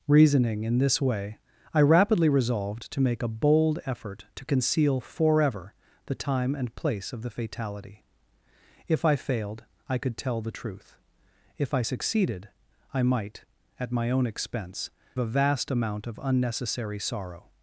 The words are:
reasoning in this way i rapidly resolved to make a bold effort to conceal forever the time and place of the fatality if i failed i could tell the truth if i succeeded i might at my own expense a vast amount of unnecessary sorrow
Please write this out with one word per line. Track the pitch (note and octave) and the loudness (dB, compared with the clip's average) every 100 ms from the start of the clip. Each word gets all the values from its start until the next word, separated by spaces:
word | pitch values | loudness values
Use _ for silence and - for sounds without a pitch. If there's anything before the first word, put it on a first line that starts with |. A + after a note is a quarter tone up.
| - | 6
reasoning | D3 D#3 C#3 A#2+ G#2+ | 8 8 6 2 0
in | A2+ A#2+ | 0 2
this | C3+ - | 2 2
way | C3+ G#2+ G2+ G#2 _ _ - | 0 0 -4 -10 _ _ -2
i | D#3 | 4
rapidly | D3 E3 G3+ F#3+ D#3+ | 6 6 6 2 4
resolved | C#3 A#2+ A2+ G2+ A2 - | 4 2 -2 -4 -6 -8
to | - | -2
make | C3 A#2 | 0 0
a | A#2 | -4
bold | A2 D3 D#3 D#3+ D3+ | 0 2 4 2 -2
effort | - A#2+ G#2 G2 - | -6 -8 -10 -14 -16
to | - | -16
conceal | - C3 - - D3 C3 | -2 0 0 0 2 0
forever | - - D#3+ D#3 D3 G#2+ F2 _ _ _ - | -6 -2 2 2 0 -2 -14 _ _ _ -8
the | |
time | C#3 - C3 B2+ | -6 -2 0 0
and | C#3+ B2 | -2 -4
place | - D#3 G#2 - | -4 -4 -4 -8
of | A#2 | -8
the | A#2 | -8
fatality | - A2+ - A2 G#2 G2 G2+ _ _ _ _ _ _ _ _ - | -6 -6 -6 -6 -8 -12 -18 _ _ _ _ _ _ _ _ -2
if | D#3 | 2
i | D#3+ | 2
failed | D3 - A2+ G#2 A2 - _ - | 2 0 -2 -4 -8 -14 _ -4
i | B2+ | -2
could | C3 A#2 | -2 -4
tell | C3 A#2 | -2 -2
the | A2 | -4
truth | - A2+ F#2+ - _ _ _ _ _ _ - | -6 -10 -10 -16 _ _ _ _ _ _ -6
if | C#3 | -2
i | C3 | 0
succeeded | A#2 B2 - A3 E3 F#2 G2 _ _ _ _ | -2 -4 -2 0 0 -2 -10 _ _ _ _
i | C3+ | 0
might | B2 B2+ G#2 - _ _ _ _ | 2 2 -2 -12 _ _ _ _
at | B2 | -4
my | A#2+ A#2 | -2 0
own | C3 B2 | 0 0
expense | - - A#2 F2+ - - _ _ B2 | -4 -8 -6 -8 -10 -14 _ _ -4
a | |
vast | A2+ B2+ C#3+ C#3+ - | -2 0 0 0 -2
amount | B2 A2+ G#2 A#2 | -2 0 -4 -8
of | A2+ | -6
unnecessary | C3+ B2+ B2 - A#2+ - A2 G#2 | 0 0 0 -4 -6 -6 -6 -6
sorrow | - A2+ F#2 E2+ - _ | -6 -6 -8 -10 -18 _